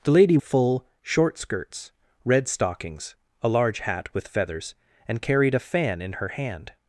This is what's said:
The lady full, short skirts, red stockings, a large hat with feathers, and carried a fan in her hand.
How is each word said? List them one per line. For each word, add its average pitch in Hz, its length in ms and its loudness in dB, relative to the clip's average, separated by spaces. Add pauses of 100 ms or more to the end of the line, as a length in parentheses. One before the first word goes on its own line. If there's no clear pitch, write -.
The 147 80 2
lady 175 260 8
full, 127 500 2 (160)
short - 360 0
skirts, - 540 -10 (320)
red 127 240 2
stockings, 87 680 -6 (260)
a 117 60 0
large 113 320 0
hat - 340 -8
with 98 140 -6
feathers, 85 460 -6 (340)
and 113 140 -4
carried 139 320 2
a 127 60 0
fan 113 420 -2
in 95 120 -8
her 98 140 -8
hand. 117 440 -10 (160)